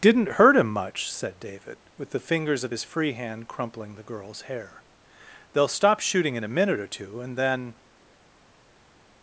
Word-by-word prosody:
"Didn't 220 +1 +6
hurt 270 +1 +8
him - - +4
much," 105 -3 -4
said - - -7
David, 100 0 -14 0.2
with - - -11
the - - -4
fingers 150 -5 -1
of 125 -1 -6
his 115 -2 -5
free 160 -4 -2
hand 115 -2 -10
crumpling 115 -4 -9
the 110 - -18
Girl's 105 -2 -12
hair. - - -12 0.7
"They'll 145 0 +3
stop 210 +6 +4
shooting 165 - +1
in 115 - -5
a - - -7
minute 190 - +1
or 100 - -7
two, 105 +4 -11
and 125 0 -10
then..." 130 -3 -1
125 Hz, 175 wpm, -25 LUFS, 110-160 Hz, 0.7 s, hurt